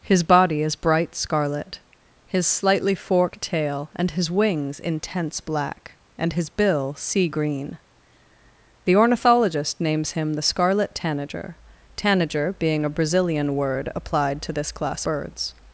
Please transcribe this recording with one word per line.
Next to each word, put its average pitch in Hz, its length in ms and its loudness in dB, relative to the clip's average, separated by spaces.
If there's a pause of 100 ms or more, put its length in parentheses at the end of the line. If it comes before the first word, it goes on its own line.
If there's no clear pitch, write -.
His 180 200 4
body 165 400 4
is 151 120 -2
bright 165 400 0
scarlet, 147 640 -4 (480)
his 180 200 0
slightly 196 480 2
forked 180 460 0
tail 147 540 -2
and 180 160 0
his 165 200 -2
wings 170 480 0
intense 165 600 -4
black - 560 -6 (220)
and 165 160 -2
his 160 160 -2
bill 147 480 0
sea 185 320 0
green. 151 520 -4 (1040)
The 180 120 4
ornithologist 226 840 4
names 156 320 0
him 156 240 -2
the 151 60 -4
scarlet 190 520 0
tanager, 151 600 -6 (400)
tanager 180 640 2
being 156 260 0
a 147 60 0
Brazilian 156 680 0
word 139 380 -2
applied 147 480 -2
to - 100 -8
this 147 200 -4
class 147 340 -6
birds. - 520 -6 (200)